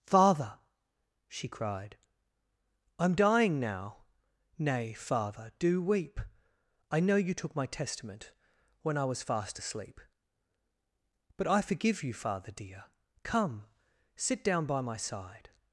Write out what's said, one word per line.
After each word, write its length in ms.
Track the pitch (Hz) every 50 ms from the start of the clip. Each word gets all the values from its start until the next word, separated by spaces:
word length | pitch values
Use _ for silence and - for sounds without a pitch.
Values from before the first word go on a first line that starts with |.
| _
"Father," 520 | - 196 190 190 202 185 147 127 104 - _ _ _ _ _ _ _ _ _ _ _ _ _ _
she 200 | _ - - -
cried, 500 | 123 - - 113 104 101 95 101 104 - _ _ _ _ _ _ _ _ _ _ _ _ _ _ _ _ _ _ _ _
"I'm 180 | - 170 180 180
dying 440 | 175 202 208 220 233 233 196 156 139
now; 440 | 123 110 98 92 95 104 - - - _ _ _ _ _ _ _ _ _ _
Nay, 360 | - 156 147 131 123 117 113 110
father! 600 | - - - 131 120 107 104 107 - 113 110 _ _
do 220 | 170 170 180 185
weep! 380 | 175 180 208 202 160 147 _ - - - - _ _ _ _ _ _ _ _ _ _ _
I 100 | - 160
know 160 | 175 196 202
you 180 | 202 190 175 185
took 220 | - - 151 -
my 100 | 151 131
Testament 680 | 123 - - 143 - - - - 107 98 104 - - _ _ _ _ _ _ _ _ _ _
When 160 | _ 156 147
I 80 | 147 139
was 180 | 131 127 - -
fast 360 | - 120 107 98 - -
asleep. 440 | - - - - 110 95 - - - - _ _ _ _ _ _ _ _ _ _ _ _ _ _ _ _ _ _ _ _ _ _ _ _ _ _
"But 100 | - 185
I 140 | 160 190 202
forgive 420 | 196 - 190 - - 220 208 - -
you, 100 | 127 110
father 380 | - - 117 98 95 - -
dear! 340 | 101 - 107 95 95 98 - _ _ _ _ _ _ _ _
Come! 440 | - - 233 214 160 117 104 104 _ _ _ _ _ _ _ _ _ _
sit 280 | - - - 262 - -
down 220 | 208 185 170 156
by 160 | 135 143 135
my 160 | 127 120 113
side! 520 | 107 - - 120 101 92 92 - - _ - _ _ _ _